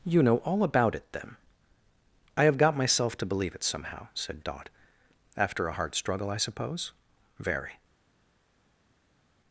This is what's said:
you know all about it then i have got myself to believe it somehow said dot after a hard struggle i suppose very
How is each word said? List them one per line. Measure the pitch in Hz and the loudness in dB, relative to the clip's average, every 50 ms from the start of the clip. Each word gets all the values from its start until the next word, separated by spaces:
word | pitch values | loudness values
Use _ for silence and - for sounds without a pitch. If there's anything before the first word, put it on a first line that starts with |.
| - | -2
you | 175 170 175 143 | 4 4 6 6
know | 120 113 | 6 6
all | 120 - - 185 208 214 | 4 2 -2 0 0 0
about | 156 - 127 120 107 - | 2 4 4 4 4 2
it | - - _ | -2 -10 _
then | - - - - - _ _ _ _ _ _ _ _ _ _ _ _ _ _ _ _ _ _ _ _ | -12 -12 -12 -12 -18 _ _ _ _ _ _ _ _ _ _ _ _ _ _ _ _ _ _ _ _
i | - 147 | 4 6
have | 156 143 | 6 6
got | 131 151 160 151 | 6 4 4 4
myself | 135 127 120 - - 123 117 - | 2 0 0 2 2 0 0 -2
to | - 113 | -4 -4
believe | 90 98 98 98 82 - | -2 -2 -2 -2 -4 -4
it | - - | -6 -6
somehow | - - 76 76 - - - - - _ | -6 -6 -6 -10 -10 -12 -12 -14 -12 _
said | - - - 78 78 - | -10 -8 -8 -10 -8 -8
dot | - 69 69 - - _ _ - _ _ _ _ _ _ _ _ _ _ | -8 -8 -8 -14 -20 _ _ -20 _ _ _ _ _ _ _ _ _ _
after | - 101 98 - - 92 | -2 -2 -2 0 -4 -4
a | 82 | -4
hard | 82 - 82 78 - | -2 -4 -6 -4 -4
struggle | - - - 92 98 101 101 | -6 -4 -2 -4 -2 -4 -4
i | 101 | -4
suppose | 101 - - 104 - 117 123 165 170 - - _ _ _ _ _ _ _ _ _ - | -4 -4 -6 -4 -6 -6 -6 -6 -8 -8 -12 _ _ _ _ _ _ _ _ _ -6
very | - 95 80 67 67 - - _ _ _ _ _ _ _ _ _ _ _ _ _ _ _ _ _ _ _ _ _ _ _ _ _ _ _ _ _ _ _ _ _ _ _ | -4 -2 -2 -2 -4 -10 -16 _ _ _ _ _ _ _ _ _ _ _ _ _ _ _ _ _ _ _ _ _ _ _ _ _ _ _ _ _ _ _ _ _ _ _